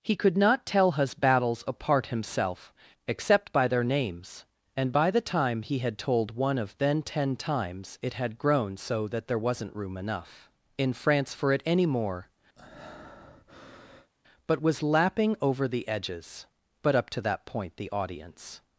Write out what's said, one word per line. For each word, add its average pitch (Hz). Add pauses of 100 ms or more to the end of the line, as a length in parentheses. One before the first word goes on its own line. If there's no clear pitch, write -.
He 214
could 180
not 208
tell 190
his 139
battles 123
apart -
himself, 107 (340)
except -
by 131
their 123
names; 120 (300)
and 131
by 151
the 226
time 127
he 139
had 120
told 113
one 135
of 107
then 147
ten 139
times 98
it 123
had 113
grown 123
so 110
that 113
there 117
wasn't 117
room 95
enough 95 (260)
in 131
France 143
for 139
it 135
any 180
more, 107 (2250)
but 151
was 156
lapping 185
over 135
the 123
edges. 95 (340)
But 143
up 120
to -
that 98
point 95
the -
audience 90 (180)